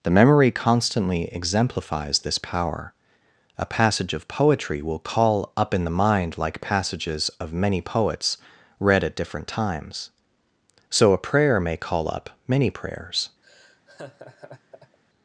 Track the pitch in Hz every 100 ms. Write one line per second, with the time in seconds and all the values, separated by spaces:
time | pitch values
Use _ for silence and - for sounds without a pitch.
0 | 92 90 123 147 131 - 117 117 - 117
1 | 92 87 85 87 87 101 127 - - 78
2 | 73 69 73 - - 90 85 76 - _
3 | _ _ _ _ _ - 92 - 113 -
4 | 95 - - - 147 131 - 76 78 78
5 | - - 113 104 - - 107 98 82 87
6 | 104 101 85 78 80 - - 98 92 85
7 | - 78 - _ 85 85 101 92 - 117
8 | 98 78 - - - _ _ _ 98 98
9 | 85 - 85 80 - - 107 82 73 -
10 | - _ _ _ _ _ _ _ _ -
11 | 107 92 - 139 147 107 87 80 - 85
12 | 80 - - _ - 135 120 - - -
13 | 90 - - _ _ _ _ _ _ -
14 | 143 _ 123 _ - 135 _ - _ _
15 | _ _